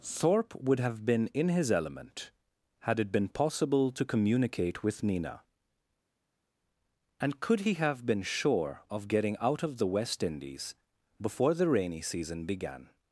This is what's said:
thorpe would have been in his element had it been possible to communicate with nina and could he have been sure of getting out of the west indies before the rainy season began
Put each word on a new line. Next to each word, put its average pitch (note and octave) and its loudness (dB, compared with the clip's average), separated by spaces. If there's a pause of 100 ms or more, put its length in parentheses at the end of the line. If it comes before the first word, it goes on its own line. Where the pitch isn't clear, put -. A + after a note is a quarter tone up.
thorpe G3+ 2
would C3 2
have A2+ -2
been A2+ 4
in D#3+ 0
his E3+ 2
element D2 -2 (500)
had A2+ 0
it G#2 0
been G2+ 2
possible C#3 2
to C3+ -4
communicate A2 0
with G#2+ -2
nina F2 -2 (1800)
and C#3 -2
could A3+ 2
he G3+ 2
have D3 -2
been G#2 2
sure F2+ 0
of G#2 -6
getting G#2+ 2
out C3 0
of D3 -6
the A2 2
west G2 -2
indies C#2 -6 (460)
before B2 2
the E3+ 2
rainy F2+ 0
season E2 -6
began D2+ -6 (180)